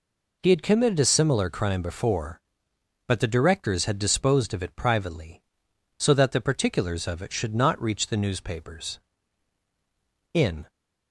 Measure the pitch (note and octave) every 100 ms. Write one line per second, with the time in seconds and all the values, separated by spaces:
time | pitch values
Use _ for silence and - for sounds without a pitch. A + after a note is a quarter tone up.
0 | _ _ _ _ F3+ F3 - G#3+ A#3+ E3+
1 | B2+ - D#3 A#2 F2+ - G#2 F#2 F2 -
2 | A#2+ F2+ D#2 E2 _ _ _ _ _ _
3 | - A#2+ A#2 B2 D3+ G3 - F2+ - G2+
4 | G2+ - C3+ C#3 A2+ F#2 F2+ - B2 A2
5 | F#2+ D#2+ D#2+ E2 _ _ _ _ _ _
6 | - C#3 C3 C3+ - C3 A#3+ D3+ F2+ E2+
7 | - E2 F#2+ - A2+ A2 C#3 - A2+ G#2
8 | - G#2+ G2+ F#2 - E2 - D#2+ - -
9 | _ _ _ _ _ _ _ _ _ _
10 | _ _ _ E3+ A#2 D#2 D2+ _ _ _
11 | _